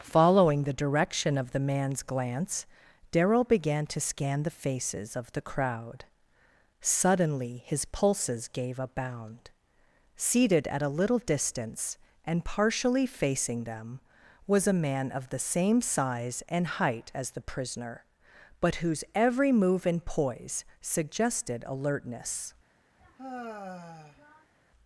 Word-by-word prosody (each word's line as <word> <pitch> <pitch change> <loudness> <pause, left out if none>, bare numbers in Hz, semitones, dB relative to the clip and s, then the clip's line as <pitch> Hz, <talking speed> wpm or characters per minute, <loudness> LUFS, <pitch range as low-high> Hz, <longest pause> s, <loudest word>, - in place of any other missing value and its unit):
Following 165 -3 +7
the 145 0 -2
direction 145 +2 +1
of 130 -2 -3
the 135 - -1
man's 140 -1 -1
glance, 130 +6 -3 0.5
Darrell 200 +9 +5
began 155 -11 +2
to 155 - -5
scan 140 0 -1
the 170 - -1
faces 125 - -4
of 120 -2 -8
the 145 - -5
crowd. 120 -6 -5 0.8
Suddenly 145 -10 +3
his 150 -4 -1
pulses 195 - 0
gave 125 0 -6
a 130 - -4
bound. 120 -3 -9 0.7
Seated 240 - +4
at 140 +1 -3
a 145 - +1
little 195 - +2
distance 130 - -2 0.3
and 165 +2 -2
partially 250 +5 +2
facing 135 - -1
them 115 +3 -11 0.5
was 200 -1 +4
a 190 -4 +3
man 135 -3 -2
of 130 0 -7
the 130 - -6
same 200 - +3
size 125 - -1
and 175 +1 0
height 115 -7 -2
as 130 -1 -5
the - - -10
prisoner, 120 -3 -8 0.6
but 175 -1 +2
whose 160 -3 -2
every 250 +6 +4
move 185 -5 +4
and 170 -2 0
poise 135 -7 -3 0.2
suggested 165 - -1
alertness. 135 -3 -5
145 Hz, 125 wpm, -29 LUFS, 125-180 Hz, 0.8 s, Following